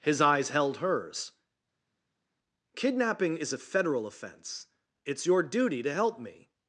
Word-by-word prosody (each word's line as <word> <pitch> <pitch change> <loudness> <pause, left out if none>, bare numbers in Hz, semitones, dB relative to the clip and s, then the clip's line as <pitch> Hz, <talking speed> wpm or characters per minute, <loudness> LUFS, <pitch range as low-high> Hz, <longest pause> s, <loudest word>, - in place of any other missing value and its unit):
His 150 -1 +2
eyes 145 -2 +5
held 140 -2 +1
hers. 185 +3 -3 1.4
"Kidnapping 230 -10 +1
is 150 -4 -4
a 135 - -4
Federal 165 - -1
offense. 105 - -12 0.4
It's 140 +2 -5
your 180 0 +5
duty 220 - 0
to 145 - -1
help 220 +7 0
me." - - -17
165 Hz, 135 wpm, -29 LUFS, 145-210 Hz, 1.4 s, eyes